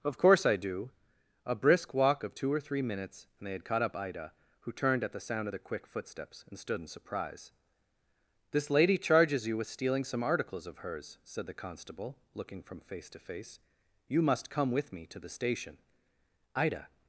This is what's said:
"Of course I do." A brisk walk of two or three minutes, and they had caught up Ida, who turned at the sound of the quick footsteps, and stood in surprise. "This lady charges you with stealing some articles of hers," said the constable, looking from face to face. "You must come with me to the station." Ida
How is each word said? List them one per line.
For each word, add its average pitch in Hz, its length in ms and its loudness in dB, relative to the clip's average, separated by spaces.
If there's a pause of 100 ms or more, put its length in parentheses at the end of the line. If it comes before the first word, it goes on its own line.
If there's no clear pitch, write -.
"Of 147 140 -2
course 190 280 8
I 117 100 6
do." 95 360 -4 (540)
A 123 100 0
brisk 147 380 4
walk 135 300 4
of 104 120 -8
two 135 180 -2
or 151 80 0
three 139 220 -4
minutes, 98 460 -6 (100)
and 101 100 -10
they 98 40 -6
had 92 140 -8
caught 113 160 0
up 110 140 -2
Ida, 90 380 -8 (280)
who 120 100 -8
turned 131 320 0
at 104 80 -4
the 101 80 -8
sound 110 280 -4
of 104 60 -4
the 98 80 -10
quick - 280 -8
footsteps, - 640 -10
and 98 100 -14
stood 107 220 -4
in 80 80 -10
surprise. - 680 -8 (1000)
"This 143 200 0
lady 170 260 6
charges 147 500 4
you 113 100 0
with 110 100 -2
stealing 131 380 0
some 120 180 -2
articles 117 440 -2
of 85 120 -12
hers," 82 440 -8
said 95 240 -8
the 85 60 -10
constable, 90 680 -10 (160)
looking 98 280 -10
from 87 180 -14
face - 300 -12
to - 80 -16
face. - 400 -12 (480)
"You 147 140 2
must 143 300 2
come 135 200 2
with 131 200 0
me 82 160 -10
to - 120 -12
the - 100 -12
station." 117 500 -4 (760)
Ida 151 340 0 (200)